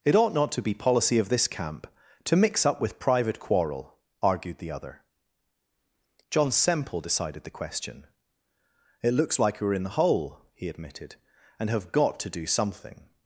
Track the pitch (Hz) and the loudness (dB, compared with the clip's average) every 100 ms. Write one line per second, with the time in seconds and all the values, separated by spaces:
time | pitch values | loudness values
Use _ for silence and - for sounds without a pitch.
0 | - 190 226 160 147 - 107 101 127 123 | 4 4 4 2 0 0 -2 0 2 4
1 | - 120 98 123 - - 80 78 - _ | 4 2 2 0 0 -2 -8 -8 -14 _
2 | _ _ - 175 214 - 143 - 113 - | _ _ 0 4 4 4 0 2 -4 -2
3 | - 127 113 - - 98 80 67 - _ | 0 2 0 -4 0 2 2 -4 -10 _
4 | _ _ 101 92 90 82 82 71 67 - | _ _ 0 0 -4 -10 -8 -8 -10 -16
5 | _ _ _ _ _ _ _ _ _ _ | _ _ _ _ _ _ _ _ _ _
6 | _ _ _ 156 139 - - 165 135 87 | _ _ _ 0 2 2 2 0 -2 -6
7 | 82 - 80 76 - - 80 - - 67 | -4 -4 -4 -8 -14 -10 -8 -8 -10 -14
8 | - _ _ _ _ _ _ _ _ _ | -20 _ _ _ _ _ _ _ _ _
9 | 120 123 160 - 107 - 101 98 92 151 | 0 2 0 2 2 2 0 0 -2 2
10 | 175 110 73 - _ _ 90 80 78 - | 2 2 -2 -12 _ _ -10 -8 -14 -14
11 | 76 - _ _ _ _ 110 110 90 147 | -16 -16 _ _ _ _ -2 -2 0 2
12 | 143 - - 85 78 - 104 95 - - | 2 0 -8 -6 -2 -2 -2 -4 -16 -18
13 | - _ | -20 _